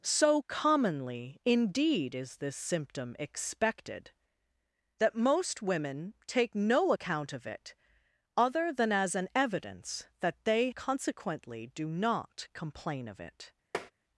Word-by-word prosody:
So 300 -1 +6
commonly, 145 - +1
indeed, 240 - +3
is 130 -2 -8
this 140 -2 -5
symptom 140 -7 -4
expected 220 +8 -3 0.9
that 220 0 +3
most 275 +10 +2
women 165 - -3
take 240 -3 +2
no 240 - +5
account 155 -5 -1
of 135 - -10
it - - -11 0.6
other 325 +8 +4
than 230 -6 +2
as 195 -1 +3
an 185 0 -1
evidence 175 - -1
that 175 -2 0
they 230 +3 +4
consequently 155 - -4
do 155 0 -5
not 205 +6 -2
complain 150 -6 -7
of 100 - -14
it. 85 -2 -15
190 Hz, 120 wpm, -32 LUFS, -, 0.9 s, So